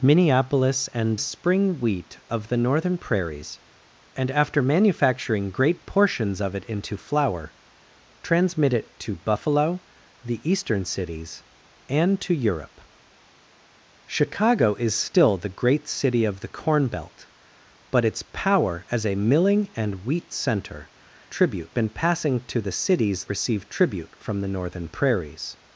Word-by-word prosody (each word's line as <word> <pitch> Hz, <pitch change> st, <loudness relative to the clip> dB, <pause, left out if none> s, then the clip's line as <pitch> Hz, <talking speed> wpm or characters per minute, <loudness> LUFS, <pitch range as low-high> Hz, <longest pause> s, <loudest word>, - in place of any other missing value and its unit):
Minneapolis 135 Hz, -3 st, +4 dB
and 110 Hz, -1 st, +1 dB
Spring 180 Hz, +4 st, +1 dB
wheat 105 Hz, -8 st, -3 dB
of 110 Hz, -2 st, -4 dB
the 125 Hz, -, 0 dB
northern 155 Hz, +9 st, +1 dB
prairies, 85 Hz, -, -4 dB, 0.6 s
and 130 Hz, 0 st, -1 dB
after 150 Hz, 0 st, +2 dB
manufacturing 130 Hz, -, +2 dB
great 145 Hz, -, +1 dB
portions 115 Hz, -, +1 dB
of 100 Hz, -1 st, -2 dB
it 100 Hz, -1 st, -5 dB
into 105 Hz, -1 st, -6 dB
flour, 100 Hz, -, -1 dB, 0.7 s
transmit 170 Hz, -5 st, +2 dB
it 120 Hz, -, -2 dB
to 105 Hz, -4 st, -5 dB
Buffalo, 150 Hz, -, 0 dB, 0.4 s
the 120 Hz, -1 st, -4 dB
eastern 115 Hz, -, 0 dB
cities, 85 Hz, -3 st, -6 dB, 0.4 s
and 170 Hz, +8 st, +2 dB
to 180 Hz, -, -1 dB
Europe. 105 Hz, -, -2 dB, 1.3 s
Chicago 210 Hz, -, +2 dB
is 115 Hz, -3 st, 0 dB
still 145 Hz, -, +4 dB
the 95 Hz, +2 st, -6 dB
great 135 Hz, +9 st, +1 dB
city 120 Hz, -6 st, +1 dB
of 100 Hz, -2 st, -2 dB
the 115 Hz, -, -9 dB
corn 150 Hz, -4 st, +1 dB
belt, -, -, -10 dB, 0.6 s
but 120 Hz, -3 st, +3 dB
its 110 Hz, -, -1 dB
power 100 Hz, -, 0 dB
as 115 Hz, -2 st, -1 dB
a 100 Hz, -2 st, 0 dB
milling 185 Hz, -, +3 dB
and 105 Hz, -2 st, -4 dB
wheat 165 Hz, +5 st, -3 dB
center 95 Hz, -, -3 dB, 0.4 s
tribute 80 Hz, -1 st, 0 dB
been 115 Hz, -3 st, -1 dB
passing 155 Hz, 0 st, 0 dB
to 120 Hz, -1 st, -3 dB
the 100 Hz, -3 st, -5 dB
cities 100 Hz, -, +1 dB
receive 105 Hz, 0 st, -2 dB
tribute 95 Hz, -, 0 dB
from 100 Hz, -2 st, -4 dB
the 100 Hz, -, -4 dB
northern 90 Hz, -3 st, -5 dB
prairies. 95 Hz, -, -2 dB
120 Hz, 135 wpm, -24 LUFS, 100-150 Hz, 1.3 s, Minneapolis